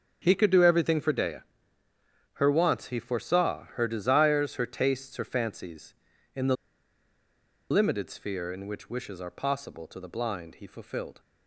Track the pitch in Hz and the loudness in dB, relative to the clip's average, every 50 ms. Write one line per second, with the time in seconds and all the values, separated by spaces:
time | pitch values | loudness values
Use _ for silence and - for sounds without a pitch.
0 | _ _ _ _ - 175 190 - 220 190 180 180 175 175 165 170 156 - 160 156 | _ _ _ _ 2 2 4 4 4 6 6 8 8 6 6 4 2 2 0 2
1 | - 156 139 120 98 85 76 69 _ _ _ _ _ _ _ _ _ _ _ _ | 0 0 0 0 -2 -2 -4 -8 _ _ _ _ _ _ _ _ _ _ _ _
2 | _ _ _ _ _ _ _ - 143 143 139 156 175 170 131 - - - 127 117 | _ _ _ _ _ _ _ 2 2 4 4 4 4 2 2 0 -4 -6 -6 -6
3 | - - 123 113 - - 175 180 175 113 78 78 80 - - - 117 107 113 107 | -4 -2 -4 -4 0 0 2 2 2 2 -2 -4 -10 -12 -2 -2 -2 0 -2 -2
4 | 98 120 131 147 156 151 147 147 147 139 - - 120 - - - 131 139 135 131 | 0 2 4 4 4 4 4 2 0 -2 -2 -4 -4 -4 -2 0 0 0 0 -2
5 | - - - - 110 - - 127 117 110 - - 101 87 82 76 - - _ _ | -6 -12 -8 -8 -8 -4 -2 -2 -2 -2 -4 -8 -12 -12 -12 -14 -18 -20 _ _
6 | _ _ _ _ _ _ _ 135 131 135 127 - _ _ _ _ _ _ _ _ | _ _ _ _ _ _ _ -4 0 0 0 -2 _ _ _ _ _ _ _ _
7 | _ _ _ _ _ _ _ _ _ _ _ _ _ _ 143 196 214 185 117 104 | _ _ _ _ _ _ _ _ _ _ _ _ _ _ 0 2 2 2 0 -2
8 | 95 - - - - 104 98 92 87 87 90 95 98 101 104 98 - - 117 123 | -4 -6 -10 -10 -8 -6 -4 -4 -4 -6 -6 -8 -6 -8 -8 -10 -8 -8 -8 -8
9 | - - 98 87 90 87 _ - - 139 139 - - - - - 82 - - 98 | -8 -8 -10 -8 -10 -10 _ -4 -2 -2 -2 -4 -6 -14 -12 -12 -14 -12 -12 -12
10 | 87 87 - 113 120 113 101 90 82 82 80 - 101 - - 120 107 - - 120 | -12 -8 -6 -4 -4 -4 -4 -6 -8 -14 -14 -16 -16 -14 -14 -16 -12 -8 -8 -8
11 | 92 71 - - _ _ _ _ _ | -8 -8 -14 -20 _ _ _ _ _